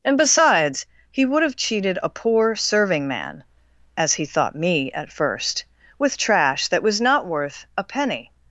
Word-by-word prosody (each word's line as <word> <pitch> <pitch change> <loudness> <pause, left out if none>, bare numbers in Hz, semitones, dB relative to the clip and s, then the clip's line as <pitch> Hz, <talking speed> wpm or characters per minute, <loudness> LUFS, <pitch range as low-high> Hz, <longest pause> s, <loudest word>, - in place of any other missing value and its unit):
And 275 0 +2
besides, 285 - +5 0.3
he 270 -1 +1
would 300 +5 +2
have 300 -5 0
cheated 195 -6 -1
a - - -2
poor 225 -1 +1
serving 200 -9 +1
man, 130 -3 -7 0.5
as 160 -2 +2
he 155 - -2
thought 145 0 -2
me 155 -4 -1
at - - -8
first, 480 0 -2 0.3
with 285 -1 0
trash 155 -10 +2
that 175 - +1
was 215 0 +1
not 260 0 +2
worth 145 -4 -6
a - - -1
penny. 255 - -5
210 Hz, 170 wpm, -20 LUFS, -, 0.5 s, besides